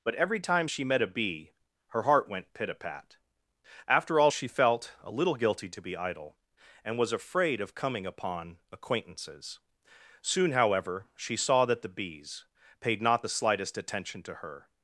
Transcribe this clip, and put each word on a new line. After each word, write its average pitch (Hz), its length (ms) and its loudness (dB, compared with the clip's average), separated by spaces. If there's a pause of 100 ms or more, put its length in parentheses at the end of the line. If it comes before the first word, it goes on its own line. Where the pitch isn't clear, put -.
But 117 120 0
every 196 240 0
time 175 280 0
she 147 180 -4
met 131 180 2
a 104 60 2
bee, 90 440 -6 (360)
her 113 160 -2
heart 139 260 4
went 95 240 -8
pit 101 160 -6
a 82 40 -6
pat. - 440 -12 (720)
After 151 320 2
all 147 120 8
she 135 180 -4
felt 120 440 2 (100)
a - 80 -14
little 151 260 0
guilty 107 340 0
to 98 120 -12
be 87 140 -6
idle, 82 400 -8 (480)
and 113 140 -4
was 113 140 2
afraid 143 480 0
of 101 140 -6
coming 117 320 -4
upon 85 520 -6 (140)
acquaintances. - 880 -8 (600)
Soon, 180 300 2
however, 95 540 2 (100)
she - 200 -6
saw 127 300 6
that 120 160 0
the 110 60 -10
bees 87 580 -12 (340)
paid 110 220 -2
not 117 220 4
the 107 80 -8
slightest 104 480 0
attention 95 460 -8
to 87 120 -10
her. 76 340 -14 (140)